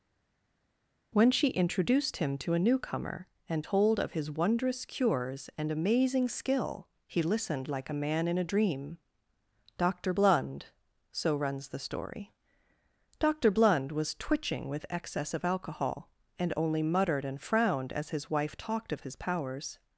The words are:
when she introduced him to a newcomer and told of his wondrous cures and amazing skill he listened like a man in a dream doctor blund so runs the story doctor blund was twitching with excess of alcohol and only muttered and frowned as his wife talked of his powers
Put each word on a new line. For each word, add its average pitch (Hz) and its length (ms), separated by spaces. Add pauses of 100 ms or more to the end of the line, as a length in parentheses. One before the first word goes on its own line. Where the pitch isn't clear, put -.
(1120)
when 226 160
she 262 200
introduced 190 640
him 139 240
to 170 140
a 170 60
newcomer 180 680 (200)
and 156 160
told 208 380
of - 140
his 151 180
wondrous 226 540
cures 135 720
and 151 120
amazing 247 600
skill - 580 (180)
he - 160
listened 156 460
like 139 220
a 147 100
man 156 300
in 175 80
a 180 80
dream 165 520 (800)
doctor 180 360
blund 143 560 (440)
so 156 240
runs 139 340
the 170 100
story - 560 (880)
doctor 302 300
blund 180 400
was 156 260
twitching 147 520
with 147 220
excess - 420
of 160 140
alcohol 160 640 (280)
and 175 200
only 156 240
muttered 160 420
and 139 160
frowned 160 500
as - 200
his 147 180
wife 151 280
talked - 360
of 139 80
his 135 160
powers 147 600 (180)